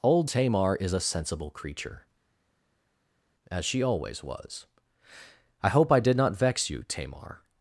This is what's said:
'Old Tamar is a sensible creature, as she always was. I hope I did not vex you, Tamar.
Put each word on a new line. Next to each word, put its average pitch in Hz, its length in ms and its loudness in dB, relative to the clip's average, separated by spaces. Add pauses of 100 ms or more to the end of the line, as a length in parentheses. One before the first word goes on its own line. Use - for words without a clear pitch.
'Old 156 260 4
Tamar 104 500 2
is 92 160 -2
a 92 80 0
sensible 78 500 -4
creature, - 540 -12 (1400)
as 90 160 -4
she 127 160 -2
always 87 420 -2
was. - 440 -12 (960)
I 95 60 4
hope 151 220 4
I 135 80 8
did 123 160 4
not 127 220 2
vex 127 320 0
you, 64 140 -6
Tamar. - 580 -12 (200)